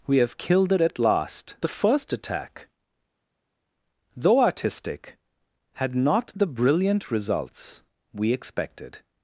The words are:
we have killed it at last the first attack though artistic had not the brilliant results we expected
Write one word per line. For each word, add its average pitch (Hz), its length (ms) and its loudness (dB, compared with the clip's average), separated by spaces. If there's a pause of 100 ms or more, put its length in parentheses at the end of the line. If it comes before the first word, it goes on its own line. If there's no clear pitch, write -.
we 139 100 4
have 120 200 2
killed 185 340 2
it 185 100 2
at 165 160 0
last 98 640 0
the - 140 -4
first - 380 0
attack - 560 -8 (1500)
though 185 240 4
artistic - 800 -2 (640)
had 127 140 -2
not 147 400 0
the 196 120 0
brilliant 165 640 0
results 101 680 -4 (320)
we 107 200 0
expected 76 680 -8 (220)